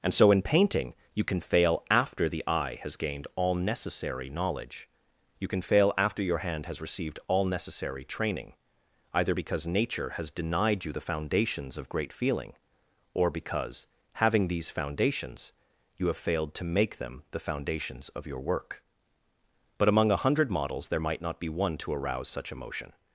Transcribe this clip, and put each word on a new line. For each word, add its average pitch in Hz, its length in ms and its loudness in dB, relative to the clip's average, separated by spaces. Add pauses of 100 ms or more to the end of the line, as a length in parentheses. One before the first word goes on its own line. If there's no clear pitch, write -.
And 92 100 2
so 104 180 10
in 98 100 6
painting 120 520 2 (200)
you 104 100 0
can 90 180 0
fail 85 500 4
after 110 380 2
the 80 180 -4
eye 78 360 -2
has 78 120 -6
gained 71 400 -6
all 92 180 2
necessary 85 760 -2
knowledge, 73 580 -4 (520)
you 92 80 -4
can 92 140 -2
fail 101 360 6
after 101 260 0
your 85 160 0
hand 82 280 -4
has 82 140 -6
received 80 460 -6
all 95 180 2
necessary 73 600 -4
training, 76 480 -4 (600)
either 87 220 2
because 82 340 -2
nature 90 440 0
has 80 200 -6
denied 87 540 0
you 78 80 -4
the 76 100 -4
foundations 78 760 -2
of 73 120 -8
great 76 240 -4
feeling, 92 400 -2 (600)
or 90 160 4
because, 73 560 -4 (280)
having 107 340 4
these 85 220 -2
foundations, 73 840 -4 (460)
you 90 100 0
have 85 100 0
failed 78 380 -2
to - 80 -6
make 92 340 0
them 64 340 -8
the 80 80 -4
foundations 73 680 -6
of - 180 -10
your 67 120 -6
work. 80 420 -4 (960)
"But 104 120 6
among 107 200 6
a 98 140 2
hundred 143 260 2
models 71 400 -2
there 80 160 0
might 78 160 -2
not 85 180 -4
be 85 100 -4
one 92 300 0
to - 140 -4
arouse 67 340 -4
such - 240 -6
emotion. 58 420 -10 (220)